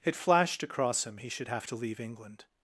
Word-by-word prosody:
It 165 - +1
flashed 175 -2 +4
across 130 -5 +1
him 110 -3 -13
he 120 +4 -11
should 130 +1 -6
have 120 -1 -5
to 125 - -6
leave 115 0 -6
England. 110 -2 -13
120 Hz, 230 wpm, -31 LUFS, 115-145 Hz, -, flashed